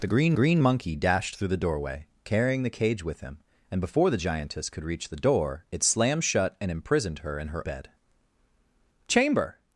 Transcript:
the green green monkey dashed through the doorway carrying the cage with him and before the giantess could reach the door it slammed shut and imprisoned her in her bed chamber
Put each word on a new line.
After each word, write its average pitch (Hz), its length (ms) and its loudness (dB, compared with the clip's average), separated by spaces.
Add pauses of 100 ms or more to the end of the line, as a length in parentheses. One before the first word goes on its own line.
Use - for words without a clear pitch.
the 101 60 -2
green 151 280 4
green 151 280 4
monkey 127 360 2
dashed 90 400 0
through 98 140 -4
the 92 60 2
doorway 76 520 -4 (160)
carrying 127 400 0
the 120 60 -2
cage 110 340 0
with 78 160 -6
him 69 180 -14 (320)
and 95 100 -2
before 156 300 2
the 117 80 0
giantess 80 520 -4
could - 140 -10
reach 85 260 -6
the - 60 -8
door 76 540 0
it 85 140 -4
slammed 139 400 0
shut - 360 0
and 92 120 -2
imprisoned 82 480 -2
her 73 180 -6
in 76 120 -6
her 80 180 -6
bed 67 260 -8 (1200)
chamber 254 500 2 (180)